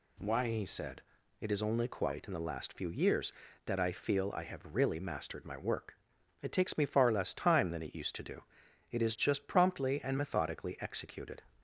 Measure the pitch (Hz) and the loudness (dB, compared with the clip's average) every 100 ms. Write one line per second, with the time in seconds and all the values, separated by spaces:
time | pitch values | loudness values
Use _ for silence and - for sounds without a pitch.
0 | _ - 104 117 123 113 98 - 71 - | _ -8 0 0 2 0 -2 -4 -6 -8
1 | _ _ _ _ 104 101 107 117 117 - | _ _ _ _ -2 0 2 0 0 0
2 | 73 71 - 87 82 67 - - 90 101 | -2 -2 -4 -2 -2 -4 -6 -4 -4 2
3 | 190 87 - - - - - 95 90 92 | 2 2 -2 -10 -20 -10 -2 2 2 0
4 | - 98 95 - 95 87 85 82 131 82 | 0 2 2 -4 -6 -10 -4 0 2 0
5 | 92 73 - 73 - 69 92 98 - - | -4 -6 -6 -8 -8 -4 -2 -2 -4 -20
6 | _ _ _ _ 139 - 185 - 143 143 | _ _ _ _ -2 0 2 2 2 6
7 | 123 107 92 - 175 160 95 82 80 80 | 6 4 0 0 4 4 4 0 -4 -4
8 | 73 - 67 69 - - - _ _ 117 | -6 -6 -8 -10 -14 -20 -20 _ _ 0
9 | 113 - - 139 - 190 185 - 131 139 | 0 2 2 0 2 4 4 2 -2 0
10 | 131 135 147 - 80 80 90 - 95 - | 0 -2 0 2 0 -2 -4 -4 -4 -4
11 | - - 71 - - _ | -6 -10 -8 -10 -14 _